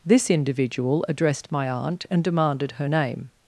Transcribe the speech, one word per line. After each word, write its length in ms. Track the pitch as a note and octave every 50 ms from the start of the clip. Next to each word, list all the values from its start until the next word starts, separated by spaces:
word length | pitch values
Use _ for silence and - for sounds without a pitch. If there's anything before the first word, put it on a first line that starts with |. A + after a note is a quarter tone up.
| _
This 240 | E3 A3+ B3+ - -
individual 760 | F3+ D#3 C#3 C#3 C3+ C3+ C3 A#2 - - B2 B2+ C#3+ D#3+ -
addressed 440 | - D3+ - E3 D3+ C3+ - - -
my 180 | D#3 C#3+ C3+ C3
aunt 360 | B2+ B2 B2 D3 F3 F3+ - -
and 140 | - E3+ D#3+
demanded 500 | F#3 E3+ E3+ D#3+ D3+ C#3+ C3 C#3+ C3+ -
her 160 | - C#3+
name. 440 | C#3+ D3+ D#3+ C#3+ B2 - B2 B2+ C3 _ _ _